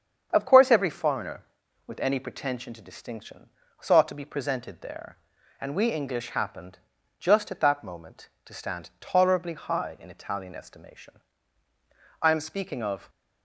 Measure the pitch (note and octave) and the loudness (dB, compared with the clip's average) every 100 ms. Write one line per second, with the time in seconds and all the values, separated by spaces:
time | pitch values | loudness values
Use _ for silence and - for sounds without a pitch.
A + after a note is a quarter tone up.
0 | _ _ _ D4+ - C4 B3+ A3 F3+ - | _ _ _ 0 8 8 10 4 4 0
1 | D#3 C3+ F2+ D2 _ _ _ _ - A2+ | -2 0 -6 -10 _ _ _ _ -14 -4
2 | C3+ C3+ C3 - C#3 B2 - A2+ F2+ - | -2 -2 -6 -8 -6 -6 -8 -14 -16 -14
3 | - A2+ - - - _ _ _ - E3+ | -12 -12 -12 -20 -20 _ _ _ 6 6
4 | - C#3+ C#3 C#3+ C3 C3 A2+ F2+ - - | 6 -4 -8 -6 -4 -4 -6 -12 -10 -10
5 | - - _ _ _ _ C#3 D3+ A3+ D#3 | -14 -20 _ _ _ _ -6 -2 -2 -2
6 | C3+ B2 - B2 G#2 F2+ F2+ - _ _ | -4 -6 -4 -4 -4 -6 -16 -18 _ _
7 | _ _ - G#3+ G#3+ F#3 D3 C#3+ G2+ E2+ | _ _ 4 4 2 2 2 2 -6 -12
8 | E2 - - _ - - - F2 E2+ _ | -14 -20 -20 _ -18 -10 -8 -8 -10 _
9 | - F#3 F#3 F#3 F3 D#3 - E3 D#3+ D#3+ | 0 4 4 2 -2 -10 -4 -4 -4 -10
10 | F3+ E3+ - G2+ F#2 E2+ - E2 E2+ - | -16 -14 -6 -6 -6 -12 -14 -20 -20 -20
11 | - G2+ _ _ _ _ _ _ _ _ | -20 -20 _ _ _ _ _ _ _ _
12 | - _ D#3+ D#3+ D3+ G3 F#3+ C3 G#2+ G2 | -20 _ 2 2 -2 -8 -6 -4 -2 -4
13 | - _ _ _ | -8 _ _ _